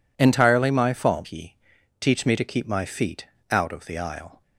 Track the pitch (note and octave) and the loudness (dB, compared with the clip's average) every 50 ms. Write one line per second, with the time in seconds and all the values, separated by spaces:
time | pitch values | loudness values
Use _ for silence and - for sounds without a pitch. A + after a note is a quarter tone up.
0 | _ _ _ - C#3 C3 B2+ C3+ B2+ A#2+ A#2+ B2 B2+ C3+ C#3 C3 A#2+ B2 B2 - | _ _ _ 4 4 4 6 6 6 6 6 4 2 0 0 0 0 0 -2 0
1 | - B2 F2 D#2 F2 - E2+ E2 E2 F2+ _ _ _ _ _ _ _ _ _ _ | 0 0 0 0 -6 -12 -14 -14 -14 -16 _ _ _ _ _ _ _ _ _ _
2 | - C3 B2+ - - B2+ A2+ - A#2+ - - B2+ - A2+ G#2 F#2+ F#2 - - - | 0 0 0 2 2 0 0 0 -2 -4 -4 -6 -4 -4 -4 -4 -4 -6 -4 -4
3 | B2+ E2+ E2 - - _ _ _ _ _ A2 G2+ E2+ E2 E2+ D#2 - - E2+ E2 | -4 -4 -4 -12 -18 _ _ _ _ _ 0 0 0 -2 -8 -14 -12 -10 -8 -8
4 | F2 E2+ D2+ D2 E2 F2 - _ _ _ _ | -6 -8 -8 -12 -14 -18 -20 _ _ _ _